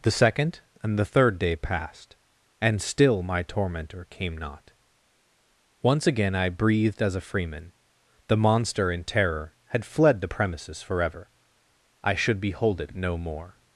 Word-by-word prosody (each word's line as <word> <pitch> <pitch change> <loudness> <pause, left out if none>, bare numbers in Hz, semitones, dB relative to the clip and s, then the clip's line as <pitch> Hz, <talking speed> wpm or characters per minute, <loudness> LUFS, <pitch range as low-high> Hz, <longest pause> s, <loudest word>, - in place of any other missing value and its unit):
The 115 - +3
second 145 +10 +3 0.2
and 110 -1 -2
the 105 - +2
third 120 -4 +4
day 85 -1 0
passed, 80 - -7 0.4
and 110 -2 +2
still 125 -3 +4
my 90 0 -2
tormentor 90 -2 -6
came 90 -2 -7
not. 80 -3 -12 1.1
Once 140 +7 +3
again 105 - +2
I 95 0 +1
breathed 110 +3 +1
as 100 -3 +1
a 95 - -4
freeman. 85 -2 -6 0.5
The 110 - +3
monster, 110 -3 +3
in 85 0 -5
terror, 85 -4 -1
had 120 -4 -3
fled 150 - +4
the 95 - -3
premises 90 -3 -4
forever! 85 -3 -3 0.7
I - - +2
should 115 -5 +1
behold 100 -2 -1
it - - -9
no 90 -2 -3
more! 85 +1 -10
95 Hz, 155 wpm, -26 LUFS, 85-110 Hz, 1.1 s, third